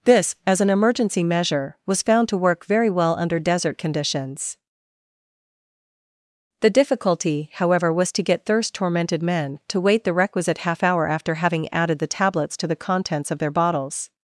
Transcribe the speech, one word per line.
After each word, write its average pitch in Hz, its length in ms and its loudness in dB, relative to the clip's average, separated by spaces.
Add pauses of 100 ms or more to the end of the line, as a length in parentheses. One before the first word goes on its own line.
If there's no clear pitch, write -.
This, 233 300 4 (140)
as 190 140 2
an 196 100 4
emergency 208 520 2
measure, 170 640 -2
was 190 160 0
found 226 280 2
to 202 80 -2
work 180 280 0
very 220 240 2
well 170 300 0
under 170 200 0
Desert 170 380 -2
conditions. 143 800 -4 (2000)
The 220 80 4
difficulty, 180 840 0
however, 175 380 2
was 180 220 0
to 202 100 0
get 170 220 0
thirst 220 280 0
tormented 170 480 -2
men 160 460 -2
to 190 140 -2
wait 202 240 2
the 180 80 0
requisite 180 460 0
half 170 240 -2
hour 175 260 2
after 160 260 -2
having 160 380 -2
added 165 260 0
the 156 80 -2
tablets 185 500 -2
to 214 100 -6
the 160 100 -2
contents 185 520 -4
of 151 100 -6
their 151 120 -2
bottles. 160 600 -2 (200)